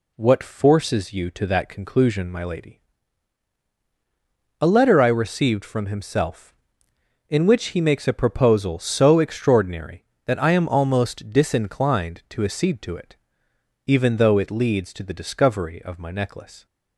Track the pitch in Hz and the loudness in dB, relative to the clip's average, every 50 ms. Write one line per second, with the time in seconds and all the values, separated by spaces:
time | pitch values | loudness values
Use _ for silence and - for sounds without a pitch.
0 | _ _ _ - 110 117 131 - - - - - - 139 156 160 - - 131 107 | _ _ _ -2 2 2 2 2 0 -20 -6 2 4 4 4 4 2 -2 -4 -4
1 | 92 - 95 95 87 87 _ - 104 90 95 90 85 - - - 98 - - 131 | -4 -4 -6 -6 -6 -6 _ -6 -4 0 0 -2 -2 -4 -12 -14 -14 -2 2 2
2 | 127 120 101 98 90 87 87 87 87 87 85 78 - - - _ _ _ _ _ | 2 2 0 -4 -8 -8 -8 -8 -8 -8 -8 -10 -12 -20 -20 _ _ _ _ _
3 | _ _ _ _ _ _ _ _ _ _ _ _ _ _ _ _ _ _ _ _ | _ _ _ _ _ _ _ _ _ _ _ _ _ _ _ _ _ _ _ _
4 | _ _ _ _ _ _ _ _ _ _ _ _ - 165 196 233 269 262 202 151 | _ _ _ _ _ _ _ _ _ _ _ _ 0 2 4 4 4 6 4 4
5 | 127 120 120 117 113 - - - 147 127 110 104 - - - 110 104 98 104 101 | 4 4 2 0 -2 -6 -4 -2 0 0 0 -2 -6 -8 -8 -8 -6 -6 -8 -8
6 | 95 - - 110 85 82 - - _ _ _ _ _ _ _ _ _ _ _ _ | -10 -6 -4 -4 -4 -4 -6 -14 _ _ _ _ _ _ _ _ _ _ _ _
7 | _ _ _ _ _ _ 156 147 165 190 233 247 - - - 180 160 156 143 - | _ _ _ _ _ _ -2 0 4 4 2 2 0 -4 -4 0 0 0 0 0
8 | - 135 123 - - 117 - - 131 117 110 104 98 90 82 - - - - - | -2 -4 -2 0 -2 -4 0 2 4 4 4 2 0 -6 -8 -8 -8 -8 0 2
9 | 135 143 160 165 156 - - - - 143 127 110 101 92 87 82 80 82 85 - | 4 4 6 4 2 -2 -6 -4 2 4 4 4 2 0 -8 -10 -12 -14 -18 -20
10 | _ _ _ _ _ - 127 - 131 160 175 180 170 - 123 139 139 135 135 127 | _ _ _ _ _ -6 -4 0 0 2 2 2 0 0 0 0 0 2 2 0
11 | 120 - - - - 110 104 135 147 - - 123 107 98 - - 131 143 135 98 | 0 -2 -4 -14 -16 0 0 0 2 2 0 -4 -4 -4 -4 -4 -2 -2 0 -2
12 | 85 85 85 - _ _ - - 104 98 - - - 190 156 107 - 90 85 85 | -4 -6 -10 -14 _ _ -6 -4 -4 -4 -2 -2 -4 -4 -4 -6 -8 -12 -12 -12
13 | - _ _ _ _ _ _ _ _ _ _ _ _ _ _ _ _ - 139 131 | -14 _ _ _ _ _ _ _ _ _ _ _ _ _ _ _ _ 0 0 2
14 | 127 123 113 110 117 110 104 101 95 - 110 110 123 120 107 98 92 - - - | 2 0 2 4 4 4 4 4 0 -2 -4 -4 -2 -2 -2 -2 -4 -8 -14 -14
15 | 104 95 92 - - - - - 143 131 104 101 87 80 82 - - - 87 85 | -10 -10 -10 -12 -12 -14 -2 0 0 0 0 -2 -8 -8 -10 -14 -14 -14 -14 -12
16 | 85 82 92 101 101 - - - - - - - _ _ _ _ _ _ _ | -12 -10 -6 -8 -8 -8 -10 -20 -20 -20 -20 -20 _ _ _ _ _ _ _